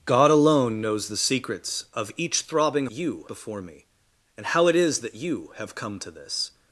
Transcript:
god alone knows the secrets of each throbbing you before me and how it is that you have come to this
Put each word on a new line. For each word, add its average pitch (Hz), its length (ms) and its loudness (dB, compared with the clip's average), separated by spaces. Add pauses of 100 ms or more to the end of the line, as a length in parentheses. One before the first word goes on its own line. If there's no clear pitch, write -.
god 139 260 6
alone 147 500 4
knows 107 260 -2
the 104 100 -8
secrets - 760 -4
of 110 240 -6
each - 240 -2
throbbing 147 500 0
you 147 360 -6
before 104 340 -10
me 80 240 -18 (520)
and 107 100 -12
how 170 200 4
it 165 80 4
is 170 260 2
that 113 140 -10
you 113 420 -8
have 104 180 -12
come 104 240 -8
to 90 120 -14
this - 420 -10 (180)